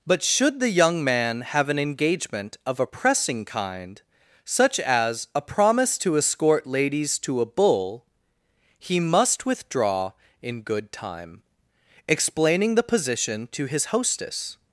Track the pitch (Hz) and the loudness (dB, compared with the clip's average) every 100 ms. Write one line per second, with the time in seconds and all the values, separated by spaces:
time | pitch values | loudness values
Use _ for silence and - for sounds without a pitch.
0 | - 180 - - 277 277 247 175 165 170 | 0 0 2 2 2 2 0 4 4 4
1 | 135 123 117 117 120 147 143 147 143 139 | 0 2 0 -4 -2 0 0 0 -2 0
2 | 151 175 - 107 101 - - 127 127 - | 0 0 -4 -8 -8 -8 -6 -2 -4 0
3 | 254 269 - 120 104 117 98 92 90 101 | 2 2 -2 -4 -4 -6 -4 -8 -12 -16
4 | _ _ _ _ - - 262 - 131 120 | _ _ _ _ -6 2 2 2 0 2
5 | 113 113 - 143 - - 208 240 254 - | 2 -2 -4 -6 -4 2 4 4 0 0
6 | 185 151 - - 156 156 131 135 139 147 | 0 2 0 2 4 4 2 -2 0 -2
7 | 147 - - 123 113 - 202 110 92 117 | -2 -4 -2 -2 -2 4 4 4 0 -8
8 | _ _ _ _ _ _ _ _ - 180 | _ _ _ _ _ _ _ _ -2 0
9 | 165 170 254 - 262 262 - 135 104 95 | 4 4 4 0 -2 -4 -4 0 2 0
10 | 95 _ _ _ 123 120 107 107 104 - | -4 _ _ _ -10 -8 -4 -4 -4 -12
11 | 104 85 85 87 _ _ _ _ _ _ | -10 -10 -12 -18 _ _ _ _ _ _
12 | - 160 - - 156 175 220 226 233 233 | -2 0 0 2 2 4 2 2 2 0
13 | 131 120 - 107 120 - 139 147 - 226 | 0 -4 -4 -6 -6 -6 -4 -2 -2 -2
14 | 247 - - - - - _ | -2 -4 -8 -8 -10 -14 _